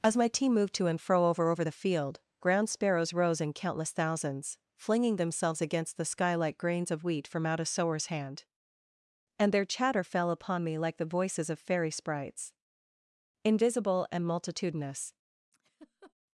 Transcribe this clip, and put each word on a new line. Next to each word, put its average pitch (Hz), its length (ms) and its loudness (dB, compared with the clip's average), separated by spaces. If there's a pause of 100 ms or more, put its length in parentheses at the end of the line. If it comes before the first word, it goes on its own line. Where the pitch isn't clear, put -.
As 220 140 4
my 233 100 4
team 247 280 2
moved 208 200 2
to 180 120 2
and 165 120 0
fro 180 260 4
over 170 240 4
over 170 140 0
the 156 120 0
field, 156 480 -2 (180)
ground 196 300 2
sparrows 175 440 0
rose 170 280 2
in 151 120 -2
countless 160 380 -4
thousands, 156 640 -4 (200)
flinging 226 400 2
themselves 170 440 -2
against 165 360 -2
the 165 80 -4
sky 175 320 0
like 156 200 0
grains 175 360 -2
of 156 100 -4
wheat 160 240 -2
from 165 180 -4
out 160 140 0
a 165 60 -2
sower's 160 420 -2
hand, 139 380 -8 (960)
and 208 100 6
their 196 140 2
chatter 240 400 0
fell 175 260 0
upon 175 320 -2
me 160 160 -2
like 165 200 -2
the 170 60 -2
voices 175 440 -2
of 160 100 -4
fairy 170 320 -2
sprites, - 600 -8 (920)
invisible 214 680 2
and 175 140 -2
multitudinous. 165 880 -4 (1300)